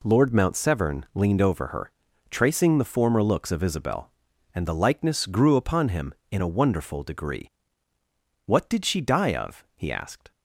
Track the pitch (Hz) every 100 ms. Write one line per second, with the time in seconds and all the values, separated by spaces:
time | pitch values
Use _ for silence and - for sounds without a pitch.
0 | 104 113 135 113 92 87 151 135 82 69
1 | - - 101 98 98 82 65 - - _
2 | _ _ _ - 123 - 175 151 120 -
3 | 117 117 104 95 - 85 90 78 67 50
4 | - _ _ _ _ 90 85 80 107 139
5 | 160 151 - 95 147 135 - 170 139 87
6 | 69 - _ 98 87 90 143 85 - 73
7 | 69 73 76 67 - _ _ _ _ _
8 | _ _ _ _ - 127 - 226 - 190
9 | 127 139 180 67 50 - _ _ 76 50
10 | - - - _